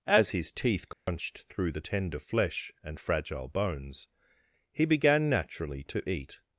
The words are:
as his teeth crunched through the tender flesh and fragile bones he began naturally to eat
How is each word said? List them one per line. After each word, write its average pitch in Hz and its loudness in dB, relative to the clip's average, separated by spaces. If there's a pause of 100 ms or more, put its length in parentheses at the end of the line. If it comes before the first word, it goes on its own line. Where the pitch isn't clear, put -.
as 104 6
his 87 -2
teeth - 0
crunched - -6
through 90 0
the 78 -6
tender 90 -2
flesh - -2 (120)
and 80 -10
fragile 78 -2
bones 73 -4 (640)
he 156 2
began 151 4
naturally 76 -2
to - -6
eat 73 -6 (160)